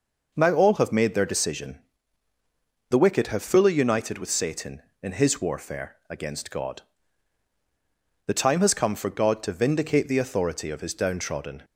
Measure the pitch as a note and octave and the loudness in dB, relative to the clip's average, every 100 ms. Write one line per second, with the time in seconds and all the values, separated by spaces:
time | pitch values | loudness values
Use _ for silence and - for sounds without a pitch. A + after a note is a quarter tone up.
0 | _ _ _ - E3 D3+ G3 G#3 A#2+ A2 | _ _ _ 0 2 6 4 4 2 2
1 | A2+ G2+ F#2 F#2 F2 D2 C#2+ D2 _ _ | 2 2 0 0 -4 -6 -10 -14 _ _
2 | _ _ _ _ _ _ _ _ _ B2+ | _ _ _ _ _ _ _ _ _ 4
3 | F#3+ F#3+ A2 G#2+ - F#3 G3 D#3 B2 A2+ | 4 2 -2 -4 2 4 6 4 2 0
4 | - G2+ F#2+ - E2 D#2 - C#2 _ _ | -2 -10 -4 -4 -4 -6 -12 -14 _ _
5 | G2 F#2 C#3 - F2 C#2+ - C#2+ C2+ _ | -10 0 0 0 -4 -6 -10 -10 -12 _
6 | _ E2 D#2 D2 - - C2 B1+ _ _ | _ -10 -8 -8 -8 -6 -6 -10 _ _
7 | _ _ _ _ _ _ _ _ _ _ | _ _ _ _ _ _ _ _ _ _
8 | _ _ - G#2 C3 D#3+ G3+ - A2+ G2+ | _ _ -4 0 2 4 2 2 0 0
9 | G#2 - A2 A2 - F2 B2 D#3 D3+ D3 | -4 0 2 2 -4 0 0 0 2 0
10 | - C3 B2+ G2+ F2 D#2+ D#2 D2+ F2 - | 2 -2 0 0 -2 -2 -8 -8 -8 -2
11 | F#2+ F2+ - D2 C#2+ C#2 - | -2 -2 -6 -6 -8 -14 -18